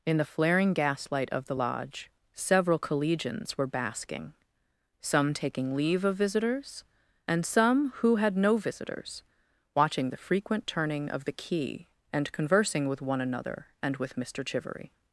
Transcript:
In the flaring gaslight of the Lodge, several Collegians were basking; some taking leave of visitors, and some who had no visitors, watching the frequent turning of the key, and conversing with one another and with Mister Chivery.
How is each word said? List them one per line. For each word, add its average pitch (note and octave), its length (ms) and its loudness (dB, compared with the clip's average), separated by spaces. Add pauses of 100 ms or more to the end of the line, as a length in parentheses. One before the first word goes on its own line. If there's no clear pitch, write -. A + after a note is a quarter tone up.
In D#3+ 140 2
the D3+ 80 4
flaring F3+ 480 2
gaslight C#3+ 560 0
of C3 160 -2
the C3+ 100 -4
Lodge, B2+ 560 -4 (240)
several F3 460 4
Collegians - 760 -2
were C3+ 100 0
basking; A2+ 640 -6 (680)
some D3 320 2
taking C3 420 -4
leave E3 300 0
of G3 100 2
visitors, A3 720 -2 (420)
and E3+ 180 0
some B3+ 520 4
who A#3 180 4
had G#3 220 2
no G3+ 180 4
visitors, - 680 -6 (520)
watching D3 340 2
the - 140 -8
frequent G3+ 420 -2
turning D3+ 440 -2
of C#3 160 -6
the C#3 80 -4
key, - 560 -6 (240)
and D3 180 0
conversing D#3 560 2
with C3+ 140 -2
one C3+ 180 -2
another B2+ 480 -4 (160)
and C#3 140 -2
with B2+ 180 -4
Mister B2 260 -6
Chivery. - 520 -6 (200)